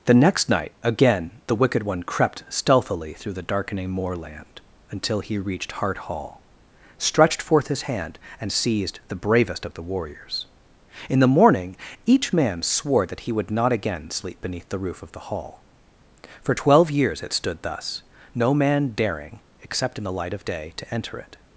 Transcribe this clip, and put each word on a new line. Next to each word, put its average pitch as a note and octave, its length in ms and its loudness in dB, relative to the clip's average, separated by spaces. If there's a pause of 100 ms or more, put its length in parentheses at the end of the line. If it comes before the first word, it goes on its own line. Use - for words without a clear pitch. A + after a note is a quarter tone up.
The B2+ 100 6
next D3 340 6
night, E2+ 320 0
again A2 640 2
the A#2+ 100 0
wicked B2 280 2
one F#2+ 180 -2
crept - 480 -2
stealthily F2 640 0
through G#2 200 -8
the F2+ 100 -8
darkening G2 480 -4
moorland F2+ 720 -6 (280)
until G#2 300 -4
he G#2 180 -4
reached F#2+ 360 -6
Hart - 360 -4
Hall, - 340 -10 (540)
stretched - 420 4
forth D3+ 280 2
his C#3 160 -4
hand, F2 340 -6 (220)
and G2 120 -6
seized G#2+ 480 -2 (100)
the G#2+ 60 -6
bravest G2+ 480 2
of - 120 -10
the E2+ 80 -10
warriors. E2+ 640 -8 (600)
In C3+ 120 2
the C3 80 8
morning B2+ 500 6 (300)
each C4 260 4
man G#2+ 300 0
swore B2 420 2
that - 160 -10
he - 100 -6
would G#2+ 200 -2
not A#2 200 2
again G2+ 380 -4
sleep - 320 -8
beneath F2 280 -8
the G2 100 -4
roof F#2 240 -6
of E2 80 -16
the - 160 -16
hall. - 380 -10 (760)
For C3 140 0
twelve D3+ 360 6
years C3 320 0
it - 120 -8
stood E2+ 280 -6
thus, - 400 -8 (320)
no A#2+ 200 2
man C#3+ 400 2
daring, E2 460 -4 (200)
except - 380 -6
in G#2+ 60 -6
the F#2+ 80 -4
light F2+ 200 -4
of G#2 140 -8
day, E2 320 -8
to - 180 -10
enter - 240 -6
it. - 200 -18 (180)